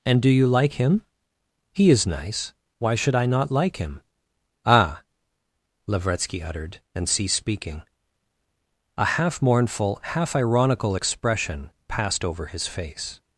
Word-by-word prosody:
"And 125 -1 +4
do 135 - +5
you 130 0 +6
like 125 +3 +3
him?" 165 - +1 0.7
"He 200 -3 +6
is 110 -9 +5
nice; 85 +6 -5 0.3
why 115 0 0
should 135 +3 +1
I 125 0 +2
not 135 +2 0
like 170 +7 0
him?" 75 -7 -8 0.6
"Ah!" - - +5 0.8
Lavretsky 95 -2 -3
uttered 80 +2 -10
and 90 -2 -5
ceased 95 +1 +2
speaking. 85 -8 -5 1.1
A - - +1
half 165 -1 0
mournful, 120 -5 +1
half 165 -1 -3
ironical 120 -5 +2
expression 95 -7 -2 0.2
passed - - -2
over - - -5
his - - -5
face. - - -9
115 Hz, 135 wpm, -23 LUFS, 95-130 Hz, 1.1 s, you